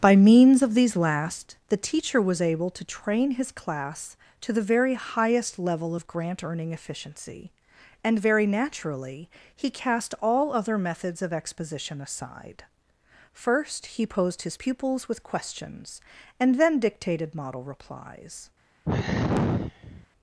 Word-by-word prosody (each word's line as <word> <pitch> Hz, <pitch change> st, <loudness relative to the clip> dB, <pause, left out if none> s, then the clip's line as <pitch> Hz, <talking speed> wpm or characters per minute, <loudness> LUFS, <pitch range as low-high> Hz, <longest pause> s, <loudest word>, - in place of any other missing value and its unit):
By 195 Hz, -1 st, +9 dB
means 250 Hz, +7 st, +10 dB
of 250 Hz, -5 st, +2 dB
these 245 Hz, -2 st, +4 dB
last 160 Hz, -1 st, -2 dB
the 210 Hz, -, +2 dB
teacher 310 Hz, -, 0 dB
was 185 Hz, -4 st, +1 dB
able 170 Hz, +1 st, 0 dB
to -, -, -12 dB
train 235 Hz, +7 st, -1 dB
his 260 Hz, 0 st, -4 dB
class 150 Hz, -2 st, -8 dB, 0.2 s
to 245 Hz, -, -4 dB
the 230 Hz, 0 st, +1 dB
very 240 Hz, +4 st, +2 dB
highest 230 Hz, -2 st, -1 dB
level 170 Hz, -2 st, -3 dB
of 170 Hz, -1 st, -8 dB
grant 170 Hz, +2 st, -6 dB
earning 165 Hz, -1 st, -6 dB
efficiency, 155 Hz, +3 st, -13 dB, 0.5 s
and 225 Hz, +1 st, +2 dB
very 215 Hz, 0 st, +3 dB
naturally 165 Hz, -, -4 dB, 0.3 s
he 280 Hz, -, -4 dB
cast 235 Hz, -1 st, -3 dB
all 255 Hz, +6 st, +2 dB
other 220 Hz, -2 st, -1 dB
methods 175 Hz, -1 st, -5 dB
of 180 Hz, -2 st, -4 dB
exposition 155 Hz, -2 st, -8 dB
aside. 140 Hz, -, -12 dB, 0.7 s
First 255 Hz, +5 st, -2 dB
he 230 Hz, -2 st, -3 dB
posed 180 Hz, -4 st, -2 dB
his 170 Hz, -2 st, -7 dB
pupils 260 Hz, 0 st, -4 dB
with 230 Hz, -, -6 dB
questions -, -, -9 dB, 0.4 s
and 255 Hz, +1 st, +3 dB
then 320 Hz, -2 st, +5 dB
dictated 180 Hz, -8 st, -3 dB
model 130 Hz, -4 st, -10 dB
replies. 140 Hz, -1 st, -16 dB
200 Hz, 135 wpm, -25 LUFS, 165-240 Hz, 0.7 s, means